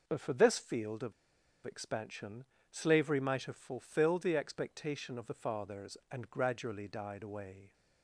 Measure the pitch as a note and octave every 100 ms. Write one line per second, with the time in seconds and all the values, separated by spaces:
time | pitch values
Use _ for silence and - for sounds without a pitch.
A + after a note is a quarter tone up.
0 | _ D3 - C3 A#3 - - B2 G#2+ A2
1 | A#2 - _ _ _ _ - - - A2+
2 | G#2+ - G#2 A2+ C3+ _ _ - E3 D#3
3 | D3 C#3+ C3+ C3+ - - - B2 - -
4 | D#3 F3 F#3 D#3 - - C3 - D#3 C#3+
5 | - A#2+ A2+ - C3+ A2 G2 G2+ G2 -
6 | _ B2 A2 - B2+ A#2+ B2 G2+ G2+ A2+
7 | G#2 G2+ G#2+ G#2 G2 F#2+ G2 _ _ _